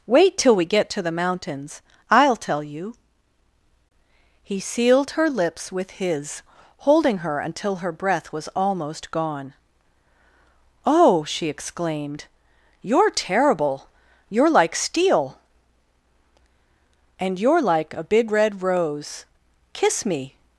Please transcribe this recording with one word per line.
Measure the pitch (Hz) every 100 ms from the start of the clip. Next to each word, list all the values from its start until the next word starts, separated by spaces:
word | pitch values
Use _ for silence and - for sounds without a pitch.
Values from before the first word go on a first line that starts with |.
| -
"Wait | 262 381
till | - 262
we | 208
get | 170 208 175
to | -
the | 170
mountains. | 165 180 180 - 139 147 - _ _ _
I'll | 226 285
tell | 226 - 151
you." | 151 147 196 - _ _ _ _ _ _ _ _ _ _ _ _ _ _
He | _ 196
sealed | - - 240 254 277
her | - 320
lips | 247 170 - -
with | 190 185
his, | - 185 151 147 - _ _ - _
holding | - 311 311 190
her | 165 147
until | 151 - 208 190
her | 180
breath | 160 190 170 -
was | 156 -
almost | - 196 190 147 156 -
gone. | 165 160 143 135 _ _ _ _ _ _ _ _ _ _ _ _ _ -
"Oh," | 320 320 175
she | 151 - 160
exclaimed; | 143 - - 165 151 147 147 - _ _ _ _ _
"you're | 170 285 415
terrible. | - - 196 285 170 147 135 - _ _ _ _
You're | 208 311
like | 254 170
steel." | - - 320 370 185 135 - _ _ _ _ _ _ _ _ _ _ _ _ _ _ _ _ _ _
"And | 190 185
you're | 233 339
like | 226 165 160
a | -
big | 165 214 226
red | 214 214 202
rose. | 185 180 160 147 143 - - _ _ _ _
Kiss | - 415 - 208
me!" | 151 135 _ _